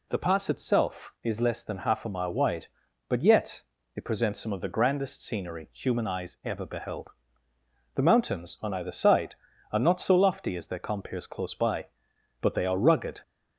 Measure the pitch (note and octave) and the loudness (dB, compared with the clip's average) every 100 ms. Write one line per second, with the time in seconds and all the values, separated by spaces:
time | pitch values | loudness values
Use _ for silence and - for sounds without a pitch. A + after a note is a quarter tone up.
0 | _ A#2+ F3 G3 - - - G3 F2+ - | _ -2 0 0 0 0 2 4 2 -2
1 | - _ A#2 G#2+ A#2+ A2+ - F#2 B2+ A2 | -18 _ -4 2 0 0 -4 -4 -2 -2
2 | A2 F#2 F2+ G#2 C3+ E2 - _ _ _ | -2 -4 -2 0 0 -2 -8 _ _ _
3 | _ B2 E3+ A3 - - _ _ _ - | _ 2 6 4 2 -12 _ _ _ -10
4 | - G#2+ A2+ G2+ A2+ G2 F#2 A2 B2 C#3+ | -4 0 0 0 -4 -4 -4 0 0 0
5 | C3+ - - G#2+ F2 E2 D#2 - C3 A#2+ | -4 -2 -2 -2 -6 -10 -12 -4 0 0
6 | A2 F#2 F#2 - A#2 G2 F#2 E2+ - D#2+ | -2 -4 -6 -8 -6 -6 -6 -6 -6 -8
7 | - _ _ _ _ _ _ _ _ - | -10 _ _ _ _ _ _ _ _ 0
8 | C#3+ A#3+ - F#2 F2 - G#2+ F#2+ F2+ - | 4 4 2 -2 -2 -2 -4 -4 -4 2
9 | G#3 D3 E2 - _ _ _ G#2+ C#3 F3+ | 4 4 0 -10 _ _ _ 0 2 2
10 | - F#3 G3 - A2+ F2+ - F2+ - G#2 | 4 4 4 2 -4 -4 -4 -4 -4 -6
11 | - F#2 - - F#2 - A#2 E2+ - _ | -4 -8 -8 -6 -6 0 0 0 -8 _
12 | _ _ _ _ G2+ - F#2 F#2 B2+ D#3 | _ _ _ _ 0 2 0 4 4 4
13 | F2 - _ _ _ | 0 -10 _ _ _